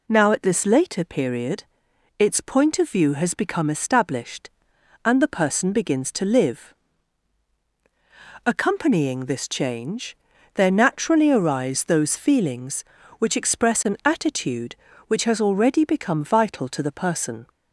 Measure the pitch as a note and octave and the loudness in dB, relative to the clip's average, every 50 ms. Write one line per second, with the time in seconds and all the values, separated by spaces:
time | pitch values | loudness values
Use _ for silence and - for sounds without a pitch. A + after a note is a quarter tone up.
0 | _ - A3 A3 G#3 G#3 G#3+ - - F#3+ F3+ - - G3+ A3 C#4+ F#4 - - - | _ 2 4 4 6 4 2 2 0 0 0 0 2 4 4 4 2 2 -4 -8
1 | E3 _ - - C3+ B2+ B2 A#2+ A#2+ B2+ F3+ - - _ _ _ _ _ _ _ | -8 _ -4 -4 -2 -2 -2 -4 -4 -4 -6 -8 -10 _ _ _ _ _ _ _
2 | _ _ _ - G#3 G3+ - - - - - C4 C#4+ D#4 D#4 - F4 - - F#3+ | _ _ _ 0 0 2 2 -2 -6 0 2 2 2 2 2 0 -2 0 2 2
3 | D#3 C#3+ C#3+ C#3 F3 F3 - - A3 - - F3 D#3 D3 D3+ - - - - - | 2 2 2 0 -2 -4 -2 -4 -6 -4 -2 -2 -2 -2 -2 -4 -2 2 2 2
4 | - - C3+ A#2+ - - - - - - _ _ _ _ _ _ _ _ _ _ | 2 0 -4 -8 -8 -10 -16 -18 -18 -20 _ _ _ _ _ _ _ _ _ _
5 | _ A3+ B3 C4 C#4+ - - - D#3+ C3+ - - - F#3 G3+ A#3 F#3+ - C#3+ C3 | _ 2 4 4 2 0 2 0 0 0 0 -2 -2 0 -2 -2 -2 0 -2 -2
6 | C3 - - - G3 G3 A3+ C4 F#3+ C3 A2+ - - - _ _ _ _ _ _ | -4 -6 -6 -4 -2 2 2 2 2 2 -2 -8 -16 -20 _ _ _ _ _ _
7 | _ _ _ _ _ _ _ _ _ _ _ _ _ _ _ _ _ _ _ _ | _ _ _ _ _ _ _ _ _ _ _ _ _ _ _ _ _ _ _ _
8 | _ _ _ - - - - - _ B3 - - - F4 G4+ F#4+ - E4 A3+ E3 | _ _ _ -20 -20 -20 -20 -4 _ -2 -2 0 0 0 0 2 2 2 2 2
9 | C#3+ C3+ B2+ C3 C3 B2+ C#3+ - - - - - D3+ C3 A#2+ A#2 A#2 C#3+ G3+ B3 | 2 0 -2 -6 -4 -6 -6 -6 -6 -8 -4 -4 -2 -4 -4 -6 -8 -10 -10 -10
10 | - - - _ _ _ _ _ _ _ _ - F#3+ F#3 F#3+ G3+ A#3 C4 - - | -12 -14 -16 _ _ _ _ _ _ _ _ 0 2 2 4 4 2 2 2 -2
11 | - - E4 D#4 D4+ D4+ C#4 A3+ F3 D#3 C#3 C3 B2+ C3 C3+ - - - E3+ D#3 | -2 0 2 4 4 4 4 2 2 0 0 -2 -4 -4 -6 -6 -2 0 2 2
12 | D3+ D3+ - - - D4+ C#4+ C4 G3 C#3+ B2 B2 B2 C3+ - - - _ _ _ | 2 0 -4 -2 0 2 2 2 2 0 -2 -6 -10 -10 -10 -12 -12 _ _ _
13 | - - - _ A3+ A3 - B3 - - - _ - A#3 A3 - - G#3 G3+ - | -20 -20 -6 _ -2 -2 -2 -2 -2 -2 -2 _ 2 2 2 2 -2 -2 -4 0
14 | _ C#4+ E4 - - D#4+ - - - - B2 A#2 A#2 A#2 - _ _ _ - - | _ -2 0 0 -2 -4 -4 -2 -6 -4 -4 -4 -6 -10 -12 _ _ _ -20 -20
15 | _ _ A3 A3 - A#3 A3+ G3+ A3 G3+ G3 F#3+ A3 C4 - D#4+ D#4 - D#4+ - | _ _ -4 -2 0 0 0 2 2 0 2 4 2 2 4 2 0 0 0 -4
16 | - - E3 D#3 D3 - A3+ A3 A3 G3 - - C3+ B2+ - - C#3+ D3 _ - | -2 -2 -2 -2 0 2 2 2 2 0 -2 -8 -8 -6 -6 -6 -6 -6 _ -4
17 | - F3+ D#3+ - - - A2+ A2+ A#2+ _ _ _ _ _ | -4 -4 -4 -4 -6 -8 -10 -12 -16 _ _ _ _ _